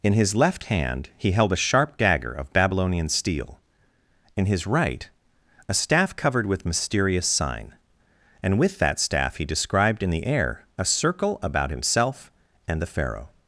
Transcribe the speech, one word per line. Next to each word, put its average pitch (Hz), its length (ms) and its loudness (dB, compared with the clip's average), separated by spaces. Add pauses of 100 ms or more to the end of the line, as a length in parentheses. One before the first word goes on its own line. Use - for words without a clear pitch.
In 101 100 4
his 101 200 4
left 147 320 0
hand 65 520 -2
he 101 140 0
held 104 200 4
a 90 60 2
sharp - 400 0
dagger 82 340 2
of 71 220 -10
Babylonian 92 560 2
steel, - 500 -4 (760)
in 98 100 0
his 98 200 0
right 101 440 -2 (580)
a - 60 -4
staff 180 420 0
covered 127 300 0
with 95 180 0
mysterious 92 640 0
sign, 57 460 -2 (720)
and 98 160 2
with 185 200 2
that 71 220 0
staff - 360 -2
he 80 80 -4
described 101 580 0
in 92 80 0
the 82 140 -2
air 113 420 -2 (120)
a 95 60 -2
circle - 580 0
about 71 280 -2
himself 120 600 -2 (360)
and 80 140 -2
the 82 60 -2
pharaoh. 60 420 -6 (200)